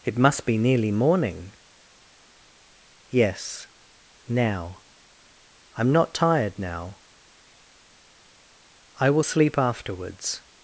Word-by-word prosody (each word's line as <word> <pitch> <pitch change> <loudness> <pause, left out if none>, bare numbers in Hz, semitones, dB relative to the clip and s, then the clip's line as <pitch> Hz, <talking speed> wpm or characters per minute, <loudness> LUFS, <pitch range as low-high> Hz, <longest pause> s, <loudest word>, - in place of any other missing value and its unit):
It 115 - -4
must 140 +3 +4
be 115 -2 +2
nearly 115 -1 +2
morning." 120 - 0 1.6
"Yes, - - -1 0.6
now. 100 -7 -2 1.0
I'm 120 +4 +2
not 165 +2 +3
tired 155 - +2
now. 90 0 -9 2.0
I 135 +1 +4
will 155 +2 +3
sleep 155 0 +2
afterwards. 115 -8 -3
120 Hz, 85 wpm, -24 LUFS, 100-140 Hz, 2.0 s, must